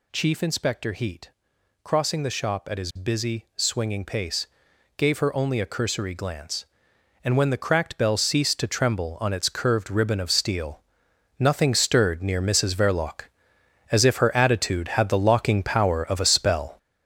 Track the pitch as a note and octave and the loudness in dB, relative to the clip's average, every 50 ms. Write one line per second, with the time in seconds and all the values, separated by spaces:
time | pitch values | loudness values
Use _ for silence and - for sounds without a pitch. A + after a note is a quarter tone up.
0 | _ _ - - - D#3 D#3 - F3 E3 - - - C#3 A#2 _ - A2+ G2 - | _ _ -6 -2 0 0 0 0 -2 -4 -4 -2 -2 -4 -4 _ -6 -6 -4 -4
1 | B2 G2+ E2+ - - - _ _ _ _ _ _ _ _ _ _ _ - - D#3 | -4 -6 -6 -8 -18 -20 _ _ _ _ _ _ _ _ _ _ _ 0 0 0
2 | D3 - - D#3 C#3+ B2+ - - - A2 G2+ F#2+ _ - G#2 G2 F#2 F2 - F#2 | 0 0 -4 -2 -4 -4 -4 -4 -2 -2 -4 -4 _ -6 -6 -6 -6 -8 -10 -6
3 | F#2 A#2 A#2 A2 A2+ A#2 A#2 A2 _ _ _ - - - - A#2+ A2+ A2 G#2 G2+ | -4 -2 -2 -2 -2 -4 -4 -6 _ _ _ -4 -4 -2 -2 -2 -2 -2 -4 -6
4 | F#2 - - A2+ F#2+ E2 - - - _ _ _ _ _ _ _ _ _ _ - | -6 -4 -4 -6 -4 -4 -6 -6 -6 _ _ _ _ _ _ _ _ _ _ 0
5 | C#3+ D3 D3+ - D3 C#3+ - C3+ C3+ C3+ C3 A#2 G2 - - - A#2+ G#2 - - | 0 0 2 0 -2 -2 0 0 -2 0 0 -2 -2 -4 -2 -4 -2 -2 -2 -4
6 | G#2 F#2 F2+ F2+ G2 F#2 E2 D2 D2+ - - - - _ _ _ _ _ _ _ | -4 -6 -6 -6 -6 -6 -6 -8 -10 -8 -10 -10 -10 _ _ _ _ _ _ _
7 | _ _ _ _ - B2 B2 C3+ C#3+ C#3 C3 - - - D#3+ D#3+ E3 - - - | _ _ _ _ -2 0 2 2 2 2 0 -2 0 0 0 0 0 -4 -2 0
8 | B2 A2 G#2+ G2+ - - - D3 C#3+ - - - - G#2+ - - C3 B2 A2+ F#2 | 2 2 2 2 0 0 0 0 0 0 -2 -2 -2 -4 0 0 0 0 2 0
9 | E2+ E2 E2+ - A2 G2+ G2 F2+ - - _ - - B2+ A#2 A2 G2 - G2 G#2+ | -4 -6 -6 -4 -4 -4 -2 -2 -2 -4 _ 0 0 2 2 0 0 -2 0 0
10 | A2 G#2 A2 F#2+ F#2 F2 - - - - F#2+ F2 D#2+ D2 - _ _ _ _ _ | 2 2 0 -2 0 0 0 0 0 0 -2 -2 -4 -6 -10 _ _ _ _ _
11 | _ _ _ _ _ _ _ _ B2+ C#3 D3 - D#3+ C#3 A#2 - - - - B2+ | _ _ _ _ _ _ _ _ 2 2 4 4 2 2 2 2 0 4 4 4
12 | G#2+ F2+ E2 E2 F#2 G2 F#2 F#2 F#2 G2+ G2+ - - G2 F#2 F#2+ G#2 G2+ F#2+ E2+ | 4 4 0 -2 -2 -2 0 0 0 2 2 2 2 0 0 2 2 2 2 0
13 | D#2 D#2+ - - - _ _ _ _ _ _ _ _ _ _ _ _ _ - G#2+ | -4 -6 -8 -14 -18 _ _ _ _ _ _ _ _ _ _ _ _ _ 2 4
14 | G#2 C3 - - B2 A2+ - B2 B2+ B2+ B2 G#2+ - - F#2+ F2 E2+ - - - | 4 4 4 4 2 2 4 4 4 4 4 0 0 -2 -2 -4 -4 -2 0 0
15 | A2 G2 G2+ G2 G2 G#2+ A#2 A#2 - - G#2+ G2+ - - - A2+ G#2 F#2+ E2 E2 | 0 2 2 2 4 4 4 4 4 2 0 2 0 0 2 2 2 2 2 0
16 | D#2+ - G2 F2+ F#2 - - - - G2+ F2 D#2 C#2+ D2 - _ _ _ _ _ | -2 -2 -2 0 2 2 2 4 2 2 0 0 -4 -10 -14 _ _ _ _ _
17 | _ | _